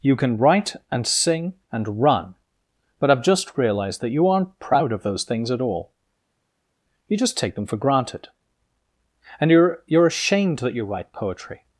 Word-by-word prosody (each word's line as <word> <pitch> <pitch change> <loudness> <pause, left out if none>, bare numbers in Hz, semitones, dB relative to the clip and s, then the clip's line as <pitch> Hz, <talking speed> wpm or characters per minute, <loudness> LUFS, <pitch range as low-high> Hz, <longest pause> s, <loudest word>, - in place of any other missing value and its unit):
You 135 -1 +4
can 125 -3 -1
write 170 - +3
and 120 -3 -3
sing 170 +6 +1 0.2
and 110 0 -5
run, 140 -10 +2 0.7
but 140 - +2
I've 135 -4 +5
just 190 -2 +1
realized 100 -6 -1
that 120 -2 -5
you 165 +5 +3
aren't 190 0 0
proud 150 -11 +1
of 105 - -7
those 100 -3 -3
things 115 0 -4
at 125 0 -2
all; 125 - -4 1.2
you 210 - 0
just 250 +1 0
take - - -2
them 105 0 -7
for 110 - -5
granted. 130 +2 -1 1.1
And 150 +2 +3
you're 165 0 +6
you're 165 +1 +5
ashamed 180 -2 +1
that 125 -1 -4
you 115 -3 -4
write 100 -2 -8
poetry. - - -9
140 Hz, 175 wpm, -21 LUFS, 115-170 Hz, 1.2 s, you're